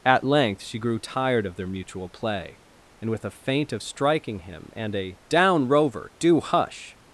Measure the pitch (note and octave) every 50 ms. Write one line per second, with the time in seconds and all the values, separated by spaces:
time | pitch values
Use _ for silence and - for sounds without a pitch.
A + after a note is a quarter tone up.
0 | _ B2+ B2+ - - C3 C#3+ D3+ C3+ G#2+ G2 - - - - A2+ G#2+ A#2+ A2+ A2
1 | - - - C3 C3 C3 B2+ A#2 G2+ F#2+ F2 G2+ F#2 F#2 F#2+ F#2 F#2 - - F#2+
2 | F2+ F2 - - - A2 G#2 F#2+ E2 C#2+ - - - _ _ - _ _ - -
3 | A2+ A2+ A2 G#2+ - G2+ - - - - C3+ C#3+ D3+ - B2 G#2 - - - -
4 | C#3 C#3+ D#3 D#3 - C3+ A2 F#2 E2 F#2+ E2+ D#2 D#2 - - - A2 G#2+ G2+ G2
5 | F#2+ F#2 F#2 - _ _ D3+ E3 F#3 F#3+ F3+ D#3 C3 A#2+ C#3+ D3 D#3 C#3 A2 -
6 | - - - _ D#3 E3+ E3+ C#3+ - - - E3+ G#2 D2 - - - - - _
7 | _ -